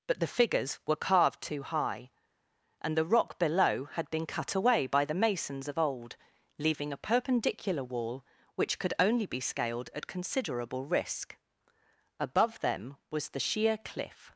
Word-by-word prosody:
But - - +1
the - - -2
figures 235 - +2
were 155 0 0
carved 190 -2 +5
too 150 -2 -4
high, 145 -4 -2 0.7
and 160 0 -2
the 160 - +4
rock 225 +8 +2
below 170 -4 +3
had 165 +3 -5
been 160 0 -2
cut - - -3
away 215 - +4
by 140 +2 +3
the 155 +5 -2
masons 155 -11 0
of 145 +2 -5
old, 130 -7 -1 0.4
leaving 145 -1 0
a 140 - -9
perpendicular 230 - +1
wall 125 +1 -5 0.3
which - - 0
could - - -1
only 215 +3 +4
be 125 - -4
scaled 120 0 -2
at 150 - -7
considerable 130 - -3
risk. - - -2 0.8
Above - - +2
them 130 +7 -2
was 155 -1 -3
the 135 - -5
sheer 220 - +2
cliff. 220 - -9
155 Hz, 160 wpm, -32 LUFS, 135-195 Hz, 0.8 s, carved